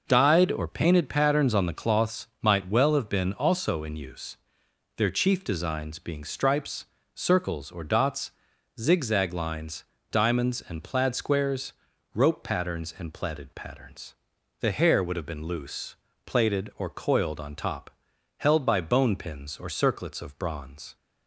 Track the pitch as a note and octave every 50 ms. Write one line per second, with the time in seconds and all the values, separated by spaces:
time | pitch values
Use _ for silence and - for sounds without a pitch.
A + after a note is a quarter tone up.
0 | _ - B2+ B2 C3+ C#3+ D#3 F3 F#3 E3 - - F2 D#2+ _ - C3+ E3+ F3+ F3+
1 | D3+ - - D3 D3+ D3 D3 D3+ D3 B2 G#2+ G2+ F#2 F2 D#2+ - - A#2 G#2+ G#2+
2 | A2+ G#2+ - - - _ _ _ - A2 G2+ G2 F#2+ F#2 G2+ A#2 C3+ D#3 D3+ D3
3 | A#2 - G2+ F#2+ F#2 F#2 G2+ - B2+ D#3+ F#3 - - - F2+ D#2 D#2 D#2 D#2 D#2
4 | C#2+ C2 B1+ - - - - _ _ _ _ _ _ _ _ _ _ _ _ -
5 | A2 F#2+ F2+ - - F#3+ G3 F#3 - - G2 D#2+ F2 E2 D#2 D#2 D2+ D#2 D2+ -
6 | _ F2 D#2+ D2+ D2 - - - - C3+ C#3 D3+ D3 - - - - _ _ _
7 | _ _ _ - - - F3+ F3+ F3+ - E2+ D2 C#2 - F#2 F2 E2 D#2+ G#2+ A2+
8 | C3 C#3 - - - - _ _ _ _ _ _ _ _ _ - A2 C3+ F3+ F3
9 | C3+ G#2+ A2 G2 F#2+ F2+ F2 F2 E2 D#2+ D#2+ D#2+ D#2+ D#2+ - - - _ _ _
10 | _ _ - A2 G#2+ A#2 A#2+ B2 A#2+ B2 A#2+ - - - E2+ D#2+ - - - C3
11 | C3 C3 A#2 - - - C#3+ C#3+ C#3 C#3 C#3 B2+ - - _ _ _ _ _ _
12 | _ _ _ G#2 B2+ D#3+ D#3+ - _ - G#2+ F2+ F2 F2 E2+ E2 E2 E2 - -
13 | F2+ E2 - - - E2 D#2 - C#2+ C#2+ _ - - - - - - - - -
14 | - - _ _ _ _ _ _ _ _ _ _ - A2 F#2+ - D#3+ E3+ C#3 G#2
15 | F2+ F2 F2+ E2 D#2+ D#2+ D#2 D2+ D#2 E2 F2 D#2+ C#2+ C2 - - - - - _
16 | _ _ _ _ _ - - B2 A2+ A2 G2+ G2 F#2+ - _ - G2+ E2+ - -
17 | - - C#3 A2+ F2+ D#2 D#2 D2 D2 D2 D2+ - - G2 D#2 C#2 - - _ _
18 | _ _ _ _ _ _ _ _ - D3 D#3 D#3+ C3+ B2 G#2+ F#2+ E2+ D#2+ A#2+ C3
19 | C3+ A#2+ G2 - - E2+ D2 C#2 C#2 C#2 - - - - - - - C3+ - -
20 | F#2 D#2 - - - C#2+ - _ F2+ E2+ D#2 D2 C#2 C2+ C#2 C#2 - - - _
21 | _ _ _ _ _